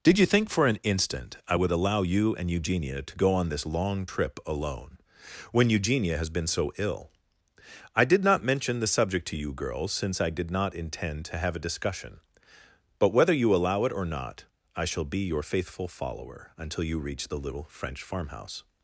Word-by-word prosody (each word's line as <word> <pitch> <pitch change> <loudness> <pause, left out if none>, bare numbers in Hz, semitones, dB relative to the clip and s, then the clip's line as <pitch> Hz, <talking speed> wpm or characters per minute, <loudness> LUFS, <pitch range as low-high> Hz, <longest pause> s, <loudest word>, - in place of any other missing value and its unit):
Did 170 +4 +8
you 190 - +9
think 205 +4 +4
for 160 -3 +4
an 110 -5 +3
instant 95 - 0
I 90 - +2
would 90 0 +2
allow 100 +4 +2
you 100 +5 +2
and 90 0 -5
Eugenia 80 -5 -2
to - - -13
go 95 -1 +4
on 90 -2 +1
this 75 0 -3
long 95 +4 -2
trip - - -3
alone, 75 -3 -6 0.5
when 120 0 +6
Eugenia 105 - +2
has 80 0 -3
been 80 0 -3
so 85 - +1
ill? - - -4 0.9
I 115 +2 +7
did 185 +8 +5
not 195 0 +5
mention 130 -2 +1
the 110 - 0
subject 95 -2 +3
to - - -5
you 75 -2 -6
girls, - - -5
since 95 -2 -1
I 85 - +2
did 85 +1 -5
not 95 0 -1
intend 80 -1 -6
to 85 - -6
have 90 0 -1
a 85 - -6
discussion. - - -5 0.8
But - - +5
whether 180 - +6
you 120 -8 +4
allow 90 +3 +2
it 130 - 0
or 95 - -3
not 70 -7 -7 0.3
I - - -2
shall - - -2
be 95 +7 -3
your 80 -5 -2
faithful 90 +3 -3
follower - - -10
until 80 +2 -5
you 80 0 -2
reach 70 -3 -6
the 75 - -5
little 70 +1 -7
French 80 - -9
farmhouse." - - -8
90 Hz, 200 wpm, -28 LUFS, 80-105 Hz, 0.9 s, you